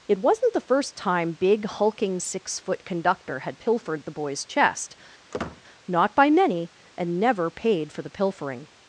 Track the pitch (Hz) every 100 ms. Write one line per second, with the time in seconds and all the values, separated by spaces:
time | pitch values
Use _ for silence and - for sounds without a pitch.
0 | - 196 247 440 494 330 - 269 269 -
1 | 190 180 170 160 185 214 208 - 208 214
2 | 202 185 - 190 - - - 180 - 175
3 | 170 180 - 131 156 139 - 233 - 156
4 | 165 156 147 139 - 285 247 - - -
5 | - - - - - - - - - 170
6 | 196 - 285 311 381 175 170 _ - -
7 | 175 175 180 180 165 - 233 185 151 -
8 | 139 - 196 190 143 127 151 _